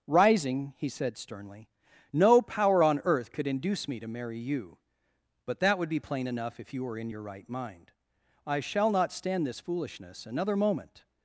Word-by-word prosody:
Rising, 145 -6 +5
he 145 - -4
said 125 -3 -5
sternly, 100 0 -13 0.4
"No 215 +10 +8
power 195 -8 +4
on 150 -2 +4
earth 140 -10 +1
could 150 -1 -4
induce 145 +7 -2
me 130 -5 -5
to 115 - -12
marry 115 0 -7
you, 120 - -5 0.7
but 125 - -5
that 195 +1 +5
would 170 -2 -2
be 160 -1 -1
plain 135 -3 -5
enough 120 -1 -6
if - - -17
you 130 -1 -5
were 115 -3 -7
in 115 0 -7
your 110 -2 -9
right 100 -2 -12
mind. 120 -9 -10 0.5
I 145 -1 -1
shall 205 - +1
not 185 -3 +2
stand 185 -4 -2
this 120 - -8
foolishness 135 - -7
another 185 - -2
moment. 205 0 -1
140 Hz, 185 wpm, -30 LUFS, 115-180 Hz, 0.7 s, No